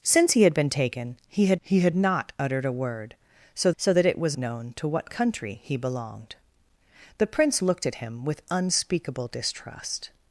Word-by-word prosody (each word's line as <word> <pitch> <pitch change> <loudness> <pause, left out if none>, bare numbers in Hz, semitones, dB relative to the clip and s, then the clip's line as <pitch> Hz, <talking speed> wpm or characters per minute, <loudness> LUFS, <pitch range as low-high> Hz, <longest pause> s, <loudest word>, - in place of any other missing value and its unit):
Since 335 +1 +7
he 230 -5 +7
had 175 -5 +7
been 145 -2 +2
taken 125 -2 -2
he 205 0 +3
had 190 -2 +3
he 195 -1 +3
had 180 -1 +3
not 190 -1 +1
uttered 135 -1 -2
a 135 - -1
word, 120 -3 -6 0.4
so 185 - +3
so 195 - +2
that 180 0 +5
it - - +3
was 160 -4 -1
known 120 -1 -7
to 155 - -4
what 165 +2 -3
country 220 - -3
he 140 - -4
belonged. 115 -4 -7 0.8
The 215 - +2
prince 295 -1 +3
looked 180 -1 0
at - - -3
him 120 0 -10
with 150 0 -4
unspeakable 175 -7 0
distrust. - - -6
150 Hz, 185 wpm, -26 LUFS, 125-185 Hz, 0.8 s, Since